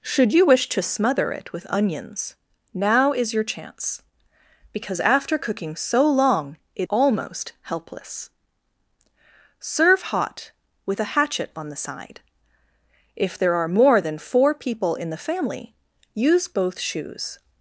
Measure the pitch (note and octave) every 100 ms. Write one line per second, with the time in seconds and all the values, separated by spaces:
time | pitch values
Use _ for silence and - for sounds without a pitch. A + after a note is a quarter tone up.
0 | - - A#3+ D#4+ F#4 C4 - - F3 -
1 | G#3+ C4+ D3 - - F3+ - G3+ G#3 D3
2 | E2 - - _ _ _ _ F3+ G3+ A#3
3 | C#4 C#4 A3+ A3 A3 - D#3 - - -
4 | _ _ _ _ _ _ _ - - F3+
5 | G3+ C4+ - D#4 - G#3 D#3+ D#3+ - A#3
6 | D4+ C4 C4+ F3+ C#3+ D3+ _ - F#3 G#3+
7 | C#4 G3+ - - - _ - E3 - -
8 | - - - _ _ _ _ _ _ _
9 | _ _ _ _ _ _ - - E4 F#4
10 | - G3 - - - _ _ _ - G3
11 | G#3 D4 C#4+ - - - D3+ D3 - C3+
12 | - - _ _ _ _ _ _ _ _
13 | _ - F#3+ - F3+ F3 E3 F#3+ C4+ A3+
14 | D#3+ D#3 - B3 C#4 D4+ C4 A3+ F3+ -
15 | E3 D#3+ - F#4 C4+ - - _ _ _
16 | _ - C4+ F4 - G3+ F#3 - - D#3+
17 | - - - - _ _